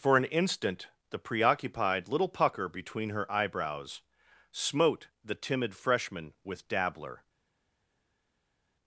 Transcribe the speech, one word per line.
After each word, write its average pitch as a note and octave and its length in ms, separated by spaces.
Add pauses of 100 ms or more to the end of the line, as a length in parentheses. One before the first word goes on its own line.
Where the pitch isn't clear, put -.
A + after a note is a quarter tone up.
For C3+ 160
an B2+ 80
instant D3+ 600 (240)
the G2+ 80
preoccupied A2 880
little D#3 200
pucker C#3 400
between G#2 440
her G#2 200
eyebrows E2+ 680 (500)
smote - 580 (140)
the G#2+ 120
timid B2 400
freshman F#2+ 580 (100)
with F#2 240
dabbler. D#2+ 560 (1600)